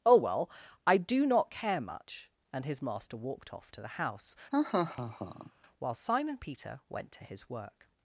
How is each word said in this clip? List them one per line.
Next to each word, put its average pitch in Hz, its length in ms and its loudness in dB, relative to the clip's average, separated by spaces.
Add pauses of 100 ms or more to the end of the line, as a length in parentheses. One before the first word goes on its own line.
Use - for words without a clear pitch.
"Oh, 247 120 12
well, 120 340 4 (380)
I 185 100 8
do 254 300 2
not 247 240 4
care 196 280 -2
much;" - 520 -12 (200)
and 131 140 -6
his 143 160 -4
master 113 340 -6
walked 120 380 -8
off - 160 -14
to - 120 -12
the 107 200 -8
house, 113 340 -6 (1400)
while 127 160 -4
Simon 277 420 -2
Peter 131 540 -12
went - 220 -8
to - 120 -14
his - 240 -12
work. 107 400 -12 (160)